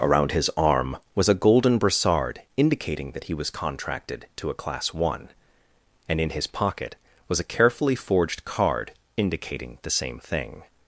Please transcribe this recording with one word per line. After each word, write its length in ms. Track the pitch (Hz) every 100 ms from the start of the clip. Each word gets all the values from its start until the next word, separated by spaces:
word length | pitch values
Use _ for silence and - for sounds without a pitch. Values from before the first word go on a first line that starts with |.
Around 300 | 71 73 71
his 180 | 78 71 -
arm 400 | 78 67 64 65 _
was 160 | - 95
a 60 |
golden 420 | 95 107 120 123 117
brassard 640 | 101 - 98 82 64 - - -
indicating 540 | 156 - - 76 69
that 140 | -
he 100 | -
was 160 | 78 73
contracted 760 | - 78 69 - 67 - 58 - -
to 120 | 78
a 60 |
Class 380 | 69 - 67 -
One, 400 | 80 82 60 - - _ _ _ _ _ _ -
and 140 | 80
in 80 | 80
his 180 | 76 -
pocket 480 | - 101 - 64 - _ _ _
was 140 | 87
a 20 |
carefully 540 | - - 117 - 143 127
forged 480 | - 95 85 -
card 480 | - - 92 60 53 - _ -
indicating 600 | 101 - - 67 60 58
the 80 | -
same 260 | - 67 60
thing. 460 | - 78 57 - - _